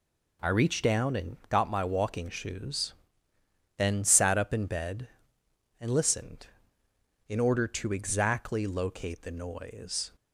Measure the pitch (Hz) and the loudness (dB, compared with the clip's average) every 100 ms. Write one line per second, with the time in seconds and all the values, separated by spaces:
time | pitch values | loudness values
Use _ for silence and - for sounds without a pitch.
0 | _ _ _ _ 85 98 - - 117 110 | _ _ _ _ 2 4 4 2 2 2
1 | 131 120 90 - - 104 - 101 92 92 | 2 -2 -4 -12 0 2 2 0 0 0
2 | 104 - 85 - 95 90 135 - - - | 0 -2 -8 -8 -8 -8 -6 -6 -6 -8
3 | _ _ _ _ _ _ _ - 101 101 | _ _ _ _ _ _ _ 0 2 2
4 | 98 - 95 98 104 113 98 87 85 104 | 4 6 6 2 0 -2 -2 -4 -4 -8
5 | 123 _ _ _ _ _ _ _ 117 131 | -12 _ _ _ _ _ _ _ 0 2
6 | 160 - - 80 - _ _ _ _ _ | 2 -2 -6 -18 -20 _ _ _ _ _
7 | _ _ - 107 120 120 113 - 113 101 | _ _ -4 2 4 4 0 -2 -2 -2
8 | 101 98 104 120 - 113 104 90 92 - | 0 2 2 0 -2 -2 0 0 -2 -4
9 | 90 85 101 85 87 87 87 - 85 - | -8 -8 -10 -8 -8 -8 -12 -14 -8 -6
10 | - _ _ | -6 _ _